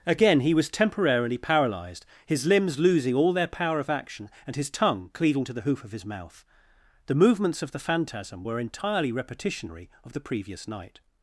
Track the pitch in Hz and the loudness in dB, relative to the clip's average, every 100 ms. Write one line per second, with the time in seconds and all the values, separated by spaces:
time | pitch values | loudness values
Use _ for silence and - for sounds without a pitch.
0 | - 165 220 151 135 160 151 - 214 - | -2 4 6 6 4 2 2 0 0 2
1 | 165 123 120 123 - 156 131 95 87 90 | 2 2 2 -2 2 2 2 -2 -8 -14
2 | - - - 151 143 202 190 135 180 170 | -20 -20 -4 -2 4 4 4 2 4 4
3 | 127 127 170 180 170 - 170 156 139 147 | 2 4 4 2 -2 -2 -2 -2 -2 -4
4 | - - 104 - - 135 143 - 208 104 | -4 -14 -14 -14 -10 -6 -6 0 0 0
5 | 90 - 160 139 127 120 139 135 104 107 | -8 0 2 2 -2 -4 -2 -2 -4 -10
6 | 98 101 85 - _ _ _ _ _ _ | -8 -10 -12 -18 _ _ _ _ _ _
7 | - 143 214 202 196 156 147 143 - 165 | -2 6 6 6 0 -2 -8 -6 -2 -2
8 | 156 110 98 92 107 117 117 - 202 208 | -2 -6 -12 -10 -6 -4 -6 -6 -4 -2
9 | 139 117 123 - 202 - 95 82 90 _ | -2 -4 -8 -8 -8 -8 -12 -14 -20 _
10 | 117 147 - 117 98 90 - 107 87 - | -12 -12 -6 -6 -6 -12 -10 -12 -12 -20
11 | _ _ | _ _